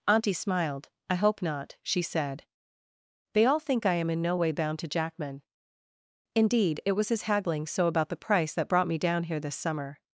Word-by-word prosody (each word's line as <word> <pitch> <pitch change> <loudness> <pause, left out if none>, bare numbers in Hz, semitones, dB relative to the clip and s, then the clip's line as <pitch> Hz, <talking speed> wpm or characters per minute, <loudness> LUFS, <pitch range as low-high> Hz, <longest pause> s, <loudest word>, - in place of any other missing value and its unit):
Auntie 210 -1 +4
smiled. 170 -7 -2 0.2
"I 185 - +3
hope 210 +3 +2
not," 150 -5 -4
she 180 - +1
said. 150 -4 -3 0.9
"They 215 +1 +6
all 285 +5 +4
think 265 -8 -1
I 185 - +5
am 165 -1 0
in 165 0 -1
no 170 +1 +1
way 170 -3 +2
bound 155 0 -2
to 165 - -5
Jackman. 160 -3 -4 0.9
Indeed, 220 -8 +3
it 195 - +3
was 215 +3 0
his 230 -2 0
haggling 175 -8 0
so 175 +2 +1
about 160 -2 +1
the - - -3
price 175 -8 +1
that - - -2
brought 180 0 +4
me 165 -1 -1
down 170 +1 +1
here 165 -2 -3
this 145 -2 -5
summer. 145 -3 -5
170 Hz, 200 wpm, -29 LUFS, 155-200 Hz, 0.9 s, They